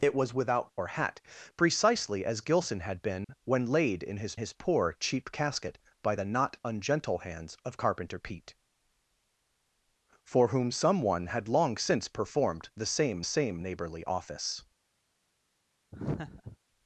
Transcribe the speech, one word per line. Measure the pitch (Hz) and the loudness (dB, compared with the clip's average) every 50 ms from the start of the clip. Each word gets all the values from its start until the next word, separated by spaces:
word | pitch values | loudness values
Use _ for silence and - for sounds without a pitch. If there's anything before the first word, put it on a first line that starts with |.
It | 147 143 131 | 4 4 4
was | 135 131 117 117 | 4 0 2 2
without | 131 127 120 123 120 - - _ | 0 2 4 2 2 0 -2 _
or | - 90 | -6 -4
hat, | 85 - 160 147 - - - _ - - - - - _ | -4 -2 -2 -2 -2 -2 -8 _ -20 -20 -20 -20 -18 _
precisely | - 170 170 - - - 220 240 - - - 104 98 90 | 4 4 4 6 6 6 6 6 4 0 -2 -2 0 0
as | 101 117 107 | 0 -2 -2
Gilson | - - 160 180 175 - - 92 | 2 4 2 4 4 2 -4 -4
had | 85 101 95 90 - | -4 -4 -6 -2 -2
been | 107 92 92 101 - 135 _ _ | -2 -2 -2 -6 -8 -10 _ _
when | 120 127 127 123 | 0 2 2 2
laid | 117 135 165 165 120 95 85 - | 2 2 4 4 2 0 -2 -4
in | - 101 | -6 -6
his | 101 113 101 - | -6 -6 -6 -6
his | - 113 - | -6 -8 -8
poor, | - _ - 185 170 123 90 82 - | -8 _ 0 2 4 4 4 2 0
cheap | _ - - - 127 - - | _ -2 -2 -2 -2 -4 -6
casket | - - 147 147 - - - 80 - - _ _ _ _ | -4 -2 -2 -2 -2 -4 -8 -8 -10 -12 _ _ _ _
by | - 107 104 | 0 0 0
the | 95 98 | 0 -2
not | 101 110 127 135 - - _ - | 0 2 2 2 2 -2 _ -6
ungentle | 120 113 104 98 - 143 156 - - 95 | -4 -4 -2 0 0 0 0 2 -2 -2
hands | 87 - 92 95 82 82 80 - _ _ | -2 -2 -8 -10 -10 -12 -14 -14 _ _
of | 127 - | -10 -6
Carpenter | - - 110 92 - 90 - - | 0 2 2 2 0 -4 -8 -8
Pete | 90 - - 101 82 _ - - _ _ _ _ _ _ _ _ _ _ _ _ _ _ _ _ _ _ _ _ _ _ _ _ _ _ _ _ _ _ _ _ _ _ | -10 -8 -10 -12 -12 _ -20 -20 _ _ _ _ _ _ _ _ _ _ _ _ _ _ _ _ _ _ _ _ _ _ _ _ _ _ _ _ _ _ _ _ _ _
for | - - 131 120 | 2 6 6 6
whom | 113 139 131 123 123 | 6 4 0 0 0
some | 120 - - 160 202 185 | -2 2 2 4 4 4
one | 127 98 90 87 87 | 2 2 2 0 -2
had | 87 110 120 101 | -2 -4 -4 -2
long | 107 120 151 170 135 110 | 2 2 2 4 2 0
since | - - - 175 117 - | -2 0 0 0 0 0
performed | - - - 104 - - 147 131 98 82 82 - - _ | -6 -4 -6 -6 -2 0 0 0 0 0 -4 -10 -16 _
the | 107 110 | -6 -6
same | - - - 156 127 101 87 85 | -4 0 0 0 0 0 -2 -4
same | - - 156 147 113 90 85 | -2 0 0 0 0 -2 -4
neighborly | 87 92 92 85 87 80 82 82 82 | -6 -6 -6 -6 -6 -8 -8 -8 -4
office. | - 92 90 - - 76 76 - - - - - _ _ _ _ _ _ _ _ _ _ _ _ _ _ _ _ _ _ _ _ _ _ _ _ _ - - - - - - 156 - - - _ - - _ _ _ _ _ _ | -4 -4 -4 -4 -8 -12 -8 -8 -8 -8 -8 -14 _ _ _ _ _ _ _ _ _ _ _ _ _ _ _ _ _ _ _ _ _ _ _ _ _ -12 -6 -4 -4 -2 -4 -4 -10 -12 -16 _ -18 -18 _ _ _ _ _ _